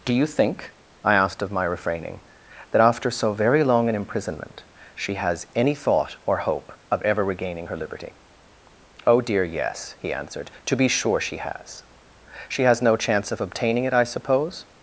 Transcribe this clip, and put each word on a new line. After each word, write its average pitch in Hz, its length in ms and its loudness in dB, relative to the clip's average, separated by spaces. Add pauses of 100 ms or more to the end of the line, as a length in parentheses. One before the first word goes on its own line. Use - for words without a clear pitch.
'Do 123 100 0
you 127 120 2
think,' - 460 -2 (320)
I 104 100 4
asked 98 300 2
of 95 80 -6
my 95 120 0
refraining, 87 580 -4 (500)
'that 110 100 6
after 117 300 4
so 110 220 -2
very 117 300 2
long 120 240 4
an 113 80 0
imprisonment, - 680 -8 (320)
she - 200 -8
has 87 300 -2 (100)
any 131 200 2
thought 90 500 0
or 98 120 2
hope - 360 -4 (160)
of 101 140 -2
ever 104 200 2
regaining 90 440 -4
her 85 100 -8
liberty?' - 400 -10 (920)
'Oh 120 160 6
dear 101 220 0
yes,' 76 560 -6
he 78 140 -6
answered. 71 380 -8 (140)
'To 131 120 0
be 127 100 4
sure 104 320 2
she - 200 -6
has.' - 440 -12 (640)
'She - 160 -2
has 123 180 6
no 117 140 6
chance 110 380 0
of 104 80 -4
obtaining 117 440 -2
it, 127 80 -2
I 123 120 4
suppose? 139 600 -2 (160)